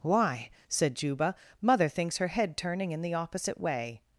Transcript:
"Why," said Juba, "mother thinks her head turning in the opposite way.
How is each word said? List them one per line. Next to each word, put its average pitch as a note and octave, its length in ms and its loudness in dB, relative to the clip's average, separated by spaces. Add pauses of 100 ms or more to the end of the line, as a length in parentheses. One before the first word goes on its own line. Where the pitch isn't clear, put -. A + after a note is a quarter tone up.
"Why," D#3 480 0 (180)
said C#3+ 280 0
Juba, D3 400 0 (260)
"mother G#3 260 6
thinks E3+ 300 -2
her F3+ 100 0
head F#3 280 0
turning F3 360 -4
in D#3 100 -4
the E3+ 120 -4
opposite E3+ 460 -4
way. A#2 420 -4 (180)